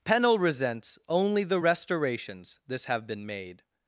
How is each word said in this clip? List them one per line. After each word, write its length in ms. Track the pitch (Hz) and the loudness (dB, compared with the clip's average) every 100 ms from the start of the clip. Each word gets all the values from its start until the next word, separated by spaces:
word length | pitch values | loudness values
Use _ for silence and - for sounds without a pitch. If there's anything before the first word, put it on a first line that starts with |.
Pennell 360 | - 226 240 226 | 2 4 6 6
resents 580 | 175 131 131 117 - - - | 4 2 -2 -2 -8 -12 -2
only 360 | 170 202 208 | 0 2 0
the 160 | 180 185 | 0 2
restorations 1000 | 170 170 - 170 139 120 - 95 87 - - | 4 2 -2 0 0 -2 -8 -12 -14 -14 -10
this 180 | 127 | -8
have 200 | - 117 | -4 -4
been 200 | 113 104 | -4 -8
made. 380 | 104 101 92 90 _ _ | -6 -10 -10 -14 _ _